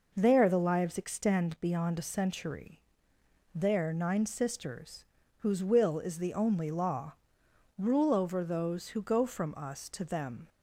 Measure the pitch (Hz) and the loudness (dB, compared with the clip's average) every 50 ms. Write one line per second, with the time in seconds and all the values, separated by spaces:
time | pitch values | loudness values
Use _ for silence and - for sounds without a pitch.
0 | _ _ _ 196 185 233 262 269 233 185 185 180 175 175 180 175 180 170 - - | _ _ _ 4 6 6 8 8 8 6 6 4 2 2 2 2 0 0 -4 -8
1 | - - - - - 208 196 185 175 165 160 _ - 175 175 170 170 170 170 165 | -8 -8 -12 0 2 2 2 4 2 0 -2 _ -4 -2 -2 0 0 -2 -2 -4
2 | 165 - - 208 190 190 - - - 165 135 - - - - _ _ _ _ _ | -6 -6 -4 -2 -2 -2 -2 -4 -8 -8 -8 -8 -12 -18 -20 _ _ _ _ _
3 | _ _ _ _ _ _ _ _ _ _ - 170 175 202 214 190 160 160 160 165 | _ _ _ _ _ _ _ _ _ _ -6 -2 0 2 2 2 0 0 -2 -2
4 | 170 170 190 208 220 - - - 240 233 - - - 147 120 - 160 - - - | 0 0 2 0 0 -2 0 -2 -2 -2 -2 -6 -8 -10 -10 -10 -14 -18 -20 -20
5 | - _ _ _ _ _ _ _ - 214 202 175 185 190 226 240 220 170 151 160 | -20 _ _ _ _ _ _ _ -2 -2 0 0 2 4 6 6 6 4 0 -2
6 | - 180 160 165 175 180 - - 214 233 208 170 160 151 156 170 180 185 147 123 | -6 -6 -6 -4 -6 -4 -2 0 0 2 2 0 -2 -2 -2 -2 -2 -2 -2 -4
7 | 120 151 - _ _ _ _ _ _ _ _ _ _ _ _ - 185 226 254 285 | -6 -10 -16 _ _ _ _ _ _ _ _ _ _ _ _ -2 0 2 4 4
8 | 302 311 254 196 185 175 180 185 175 165 175 165 170 170 170 175 - - - 220 | 4 4 4 2 2 0 -2 -4 -2 -2 -2 -2 0 -2 -4 -4 -8 -6 -8 -8
9 | 196 - 226 233 254 240 - - 175 151 - - 151 135 139 - - - - - | -2 0 2 2 2 0 -2 -4 -4 -4 -4 -8 -10 -10 -10 -12 -14 -14 -10 -10
10 | 180 156 185 160 147 127 120 110 165 - _ _ | -6 -4 -4 -4 -4 -6 -8 -12 -14 -18 _ _